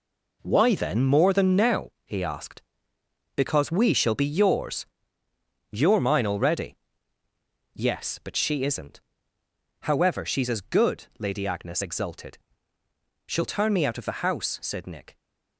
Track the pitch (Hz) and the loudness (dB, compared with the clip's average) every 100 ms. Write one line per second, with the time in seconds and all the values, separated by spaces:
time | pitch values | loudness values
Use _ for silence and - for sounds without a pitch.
0 | _ _ _ _ 90 127 240 180 76 98 | _ _ _ _ 0 2 4 2 0 0
1 | 131 143 185 190 190 185 240 151 64 _ | 2 4 4 4 2 4 2 0 -6 _
2 | _ 101 85 73 - - _ _ _ _ | _ -4 -4 -6 -12 -20 _ _ _ _
3 | _ _ _ - 135 151 143 170 233 147 | _ _ _ -2 2 2 2 2 4 4
4 | - 110 143 156 202 104 60 - - _ | 0 0 0 2 2 2 -2 -10 -12 _
5 | _ _ _ _ _ _ _ 104 156 208 | _ _ _ _ _ _ _ 0 2 4
6 | 123 147 107 101 135 170 87 _ _ _ | 4 2 2 2 0 0 -6 _ _ _
7 | _ _ _ _ _ _ _ - 120 92 | _ _ _ _ _ _ _ -2 -2 -2
8 | - - 95 - - 147 135 139 71 - | -8 -10 -8 -6 -4 -2 -2 -4 -8 -18
9 | _ _ _ _ _ _ _ _ - 143 | _ _ _ _ _ _ _ _ -2 2
10 | 175 113 85 - 123 110 - 190 220 95 | 2 0 -4 -2 -2 -2 0 2 2 -2
11 | - _ 104 95 95 90 90 85 95 - | -14 _ -4 -2 -4 -4 -6 -6 -6 -4
12 | 95 - 69 - _ _ _ _ _ _ | -6 -6 -14 -16 _ _ _ _ _ _
13 | _ _ - - - - 214 196 135 117 | _ _ -4 -2 -2 0 2 2 0 -2
14 | 110 - 180 139 - - - 95 90 78 | -6 -4 -2 -2 -6 -8 -6 -8 -8 -14
15 | - _ _ _ _ | -16 _ _ _ _